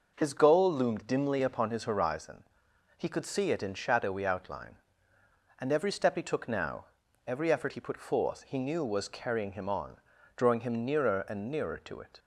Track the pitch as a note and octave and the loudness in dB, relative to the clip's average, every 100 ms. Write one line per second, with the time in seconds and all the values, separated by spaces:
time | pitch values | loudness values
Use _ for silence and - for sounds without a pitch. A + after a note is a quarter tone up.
0 | _ - D3+ C3 D3+ F3 F#3+ C#3+ B2 G#2+ | _ -2 -2 6 8 8 6 4 2 0
1 | G#2 C3 C#3+ C#3 C3 - A2 A2+ - G2+ | -2 0 2 2 0 0 -2 -2 -2 2
2 | E2 D#2 - - _ _ _ _ _ _ | 2 0 -8 -20 _ _ _ _ _ _
3 | E3+ E3 C#3 - F#3+ G#2+ G2 F#2+ - A#2+ | -4 -4 -2 -2 0 0 -2 -6 0 0
4 | G#2 G2 F#2+ F#2 - C#2+ A1 - _ _ | 0 -2 -2 -2 -4 -14 -14 -20 _ _
5 | _ _ _ _ _ _ C3 D3+ G3 F3+ | _ _ _ _ _ _ -2 0 0 2
6 | - E3+ D3+ D3 - G#2+ D#2 A#1 - _ | 0 0 -4 -4 -2 -2 -2 -6 -14 _
7 | _ _ - B2+ E3 D3 C#3 B2 - - | _ _ -8 -4 2 2 0 -6 -10 -10
8 | - C3 C#2+ - - C3+ C3 E3+ C3+ G2+ | -2 0 0 -2 -6 -4 -2 -4 -2 -2
9 | - - B2+ A2+ G2+ F#2 G2 G2 C2+ - | -4 -8 -4 -2 -4 -6 -4 -4 -4 -14
10 | _ _ - - B2 A#2 B2 A#2 A#2+ D3+ | _ _ -20 2 4 4 0 -2 0 2
11 | B2 G2 - G#2 G#2+ D3+ F#2+ D2+ - - | 2 0 -2 -6 -4 -4 -4 -6 -10 -14
12 | - - | -14 -20